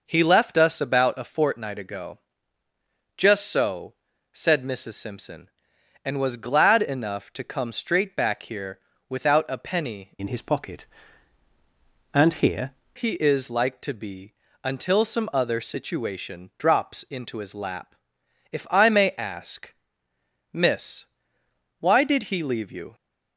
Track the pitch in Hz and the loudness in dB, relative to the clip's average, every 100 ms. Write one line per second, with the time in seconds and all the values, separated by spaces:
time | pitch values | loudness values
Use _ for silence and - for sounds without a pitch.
0 | _ 165 165 190 233 165 160 - 135 127 | _ 0 6 6 4 2 4 2 2 4
1 | 127 135 120 - 147 117 110 101 95 101 | 4 0 -8 0 0 0 -8 -8 -8 -10
2 | 85 87 _ _ _ _ _ _ _ _ | -10 -14 _ _ _ _ _ _ _ _
3 | _ - 196 202 - 139 113 90 92 _ | _ 2 4 4 2 0 0 -2 -10 _
4 | _ _ _ - - 147 131 127 - - | _ _ _ -4 2 2 0 -6 -6 -8
5 | 110 101 - 82 80 _ _ _ _ _ | -10 -10 -12 -14 -18 _ _ _ _ _
6 | 139 139 135 120 113 143 180 226 208 135 | -6 -2 -2 -2 0 4 6 4 2 -4
7 | 110 101 - - 123 - 120 - - 180 | -4 -6 -8 -12 -8 -4 -4 -6 0 0
8 | 196 - 117 104 - 107 98 95 _ _ | 0 -2 -2 -2 -6 -8 -8 -10 _ _
9 | _ 131 151 151 156 131 - 180 139 101 | _ -2 4 4 2 -8 -4 -4 -4 -8
10 | 95 - 98 120 - 147 - 85 - _ | -14 -10 -6 -6 -2 -2 -2 -14 -16 _
11 | - _ _ _ _ _ _ _ _ _ | -20 _ _ _ _ _ _ _ _ _
12 | _ 143 160 - 117 85 135 _ _ - | _ 4 4 4 0 0 -8 _ _ -6
13 | 233 208 151 139 127 120 131 - - 113 | -4 2 2 2 0 -2 -2 -4 -10 -8
14 | 104 95 95 _ _ _ 131 135 - 196 | -10 -12 -16 _ _ _ -8 -6 0 2
15 | 220 233 220 135 120 117 - 139 - 135 | 2 -2 -2 -2 0 -2 -4 -6 -6 -4
16 | 110 95 - 90 90 _ 160 143 - - | -4 -6 -10 -12 -14 _ 2 2 0 -12
17 | - 135 120 113 101 104 98 92 - _ | -10 -10 -8 -8 -8 -8 -8 -8 -12 _
18 | _ _ _ _ _ 151 - 185 220 208 | _ _ _ _ _ -10 0 4 6 6
19 | 196 - 107 87 - - - _ _ _ | 2 0 -8 -8 -8 -10 -10 _ _ _
20 | _ _ _ _ _ 165 175 104 - - | _ _ _ _ _ 0 2 2 -4 -8
21 | - _ _ _ _ _ _ _ 170 226 | -12 _ _ _ _ _ _ _ 4 4
22 | 277 285 208 185 147 117 98 90 78 - | 4 0 0 -4 -2 -2 -4 -8 -12 -14
23 | _ _ _ | _ _ _